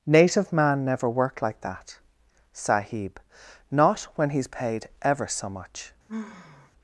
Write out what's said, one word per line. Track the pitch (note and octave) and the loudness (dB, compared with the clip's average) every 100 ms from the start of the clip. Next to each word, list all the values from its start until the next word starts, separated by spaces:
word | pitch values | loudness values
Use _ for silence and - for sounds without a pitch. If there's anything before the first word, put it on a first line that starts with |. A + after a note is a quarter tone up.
"Native | - D#3 F3 G#3+ F#3+ | 6 6 8 4 0
man | D#3+ D3 C#3 | 2 2 2
never | C3 B2+ B2 | -2 -2 0
worked | B2 B2+ - | 0 -2 -2
like | A2 - | -6 -6
that, | G2 F#2 - - _ _ _ _ _ | -12 -12 -16 -20 _ _ _ _ _
sahib. | - - G#2 G2+ A2 G2 - _ - - - _ | -10 0 0 0 -8 -8 -12 _ -20 -20 -20 _
Not | C#3+ D#3+ G#3+ - | 4 4 2 -10
when | - D3 | -4 -2
he's | C#3+ B2 | -2 -4
paid | - B2 A2+ - _ | -6 -6 -6 -10 _
ever | C#3 C#3+ G#2+ | -2 -2 -4
so | - G#2 | -6 -8
much. | F#2+ - - - _ _ A3 G#3 F#3+ D#3+ C#3+ - _ | -12 -14 -16 -18 _ _ -12 -12 -18 -20 -20 -20 _